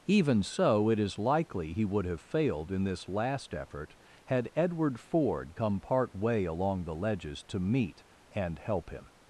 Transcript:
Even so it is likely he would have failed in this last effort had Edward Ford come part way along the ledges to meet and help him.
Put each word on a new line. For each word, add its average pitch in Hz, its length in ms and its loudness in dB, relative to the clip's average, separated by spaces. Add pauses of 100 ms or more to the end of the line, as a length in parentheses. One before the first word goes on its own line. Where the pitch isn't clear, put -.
Even 147 380 4
so 110 460 4
it 110 100 4
is 101 200 0
likely 104 540 0
he 107 120 2
would 98 200 0
have 87 160 -4
failed 92 500 -2
in 95 120 0
this 95 240 -4
last 113 460 -4
effort 76 420 -10 (300)
had 123 300 0
Edward 160 440 0
Ford 82 560 -2
come 104 280 0
part 127 360 0
way 107 300 0
along 90 400 -2
the 80 120 -6
ledges 85 480 -4
to - 160 -6
meet 101 440 0 (280)
and 87 260 -4
help 95 320 -4
him. - 220 -14 (180)